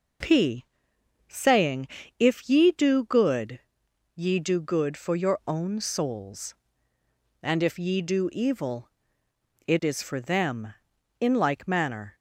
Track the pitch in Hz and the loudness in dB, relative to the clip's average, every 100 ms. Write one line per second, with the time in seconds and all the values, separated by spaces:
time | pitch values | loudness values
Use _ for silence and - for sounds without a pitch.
0 | _ _ - 311 156 117 _ _ _ _ | _ _ 2 4 4 -2 _ _ _ _
1 | _ _ _ - 269 240 156 131 135 - | _ _ _ 0 4 4 4 -2 -10 -14
2 | - _ 240 - - 277 349 - 285 269 | -20 _ 2 2 0 4 4 4 2 2
3 | 233 247 190 127 110 127 _ _ _ _ | 2 2 2 0 -4 -12 _ _ _ _
4 | _ - 175 185 160 180 156 170 147 151 | _ -6 -2 -2 0 -2 0 0 0 -4
5 | - 175 190 190 - - 185 214 - - | -4 -2 0 -2 -2 -4 -4 -6 -6 -4
6 | 147 110 98 - - _ _ _ _ _ | -4 -6 -10 -14 -16 _ _ _ _ _
7 | _ _ _ _ - 165 165 - 175 190 | _ _ _ _ -2 0 0 -2 -2 -2
8 | 170 190 185 - 254 254 135 135 - _ | 0 -2 -2 -2 -2 -2 -4 -6 -12 _
9 | _ _ _ _ _ _ - 160 156 143 | _ _ _ _ _ _ 0 0 0 -4
10 | - 135 123 185 170 117 107 - _ _ | -6 -8 -2 -2 0 -4 -10 -16 _ _
11 | _ _ 240 254 151 143 - 180 147 110 | _ _ 0 2 2 0 -2 0 0 -4
12 | 104 _ | -12 _